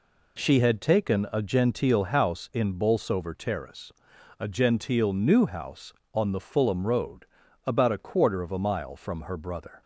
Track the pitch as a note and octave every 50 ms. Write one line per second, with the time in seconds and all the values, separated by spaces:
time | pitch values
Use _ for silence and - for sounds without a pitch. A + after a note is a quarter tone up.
0 | _ _ _ _ _ _ _ - - - C#3+ B2+ A#2+ A#2+ A#2 G#2 - - E3+ G#3
1 | - - A2+ G2 G2+ - - A2 G#2+ G2 - B2+ B2 B2 A#2 - C3+ C3 A#2+ G#2
2 | F#2+ F#2 A#2+ C#3+ A#2+ F2+ E2+ - - - - B2+ A2 G2+ F#2 F2+ G#2+ G#2+ A2+ A2
3 | - - A2 F#2+ D#2+ E2+ D#2+ - - B2 G#2 E2 C2 - - - - - _ _
4 | _ _ - - - - - _ - G#2 F2+ B2 B2+ A#2+ A#2 A2 - - B2+ A#2
5 | A2+ G2+ G2 F#2+ G#2 C3+ G3+ B3+ A3 - - E2+ C2+ C2+ - - - - _ _
6 | _ _ - A2 A2 G2+ G2 F#2 - - - D3 C3+ A2+ F#2 F2+ F#2 G#2+ B2 A#2
7 | D#2 - B1+ - - _ _ _ _ _ _ _ _ C3 A#2 B2+ B2+ A#2+ G#2+ G2
8 | - - - F#3+ D#3+ A#2 F#2+ F#2 F2+ E2+ F#2+ F#2 F#2+ G#2 G2 E2+ D2 B1+ C2+ -
9 | - - F2+ D#2+ D#2 F2 F#2 E2 D2+ F2 F2 E2 - - - - _